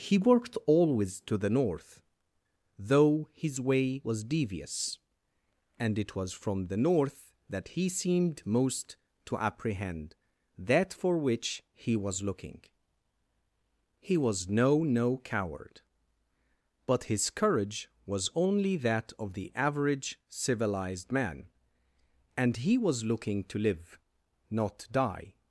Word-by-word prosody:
He 200 Hz, -1 st, +4 dB
worked 245 Hz, +4 st, +5 dB
always 130 Hz, -, +4 dB
to 110 Hz, -, -2 dB
the 100 Hz, 0 st, -1 dB
north, 130 Hz, 0 st, -1 dB, 0.7 s
though 150 Hz, +8 st, +5 dB
his 150 Hz, -4 st, -4 dB
way 130 Hz, +1 st, +2 dB
was 110 Hz, -1 st, -3 dB
devious, 110 Hz, -, -2 dB, 0.8 s
and 110 Hz, -3 st, -1 dB
it 105 Hz, -, -5 dB
was 95 Hz, -1 st, -4 dB
from 95 Hz, -2 st, -4 dB
the 95 Hz, +2 st, -5 dB
north 140 Hz, 0 st, +1 dB
that 95 Hz, -3 st, -7 dB
he 175 Hz, +2 st, +1 dB
seemed 180 Hz, -3 st, +1 dB
most 130 Hz, +4 st, 0 dB, 0.3 s
to -, -, -4 dB
apprehend 95 Hz, -8 st, -4 dB, 0.4 s
that 180 Hz, -, +3 dB
for 180 Hz, -3 st, +1 dB
which 115 Hz, -5 st, -1 dB
he 115 Hz, -, -2 dB
was 100 Hz, -2 st, -2 dB
looking. 100 Hz, -2 st, -8 dB, 1.4 s
He 185 Hz, -, +1 dB
was 105 Hz, -, 0 dB
no 130 Hz, +9 st, +5 dB
no 125 Hz, -3 st, +2 dB
coward, 100 Hz, -, -6 dB, 1.1 s
but 125 Hz, -1 st, +2 dB
his 105 Hz, -2 st, +1 dB
courage 110 Hz, -, 0 dB, 0.2 s
was 100 Hz, 0 st, -1 dB
only 195 Hz, +2 st, +2 dB
that 115 Hz, -5 st, -1 dB
of 105 Hz, -4 st, -7 dB
the 95 Hz, -1 st, -9 dB
average 145 Hz, +1 st, 0 dB
civilized 100 Hz, -6 st, -2 dB
man, 120 Hz, -, -2 dB, 0.9 s
and 125 Hz, -2 st, +2 dB
he 190 Hz, -, +3 dB
was 165 Hz, -, +1 dB
looking 110 Hz, -3 st, -2 dB
to 100 Hz, +2 st, -7 dB
live, 95 Hz, -6 st, -2 dB, 0.5 s
not 110 Hz, -3 st, -3 dB
die. 130 Hz, -1 st, -1 dB
120 Hz, 125 wpm, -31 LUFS, 100-150 Hz, 1.4 s, worked